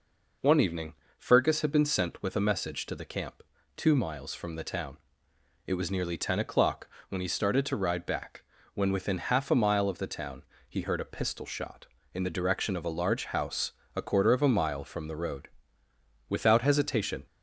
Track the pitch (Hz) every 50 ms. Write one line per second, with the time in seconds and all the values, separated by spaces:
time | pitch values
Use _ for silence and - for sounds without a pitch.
0 | _ _ _ _ _ _ _ _ - 139 160 156 110 85 82 82 80 80 - _
1 | _ _ _ _ - - - - - 160 151 - - 151 147 147 151 147 - -
2 | 90 87 - - - 95 - - 101 107 104 - - 80 73 - - - 92 78
3 | 80 - - 98 82 - - _ - _ _ _ _ _ _ - - 160 151 135
4 | 98 80 78 73 73 73 - - - 85 80 80 80 - - 90 80 69 69 -
5 | _ _ _ _ _ _ _ _ _ _ _ _ _ - 92 87 90 85 95 92
6 | 90 87 87 82 - - 92 98 117 - - - 104 78 76 - - _ - -
7 | - _ 95 92 92 90 - - 107 101 107 135 139 - 139 107 95 87 87 90
8 | - - 82 71 - - _ - _ _ _ _ _ _ _ 101 98 98 95 95
9 | - - 95 85 - - 123 135 139 - 156 127 110 104 104 101 101 101 90 -
10 | 98 87 - - 76 71 67 67 - _ _ - - _ - 98 85 98 90 82
11 | 82 - - - - - - - - - - - - - - - - _ _ _
12 | _ _ _ 98 92 92 82 90 87 92 95 - - - 95 87 80 85 80 82
13 | 87 95 - - - - - 80 76 73 - - - - _ _ _ _ _ 95
14 | - - - 98 98 107 123 127 147 139 117 98 80 78 71 69 76 - - 85
15 | 78 78 78 76 85 82 71 69 65 - - - _ _ _ _ _ _ _ _
16 | _ _ _ _ _ _ 98 101 - 110 110 117 120 139 143 147 143 - - 113
17 | 98 - - 67 67 _ _ _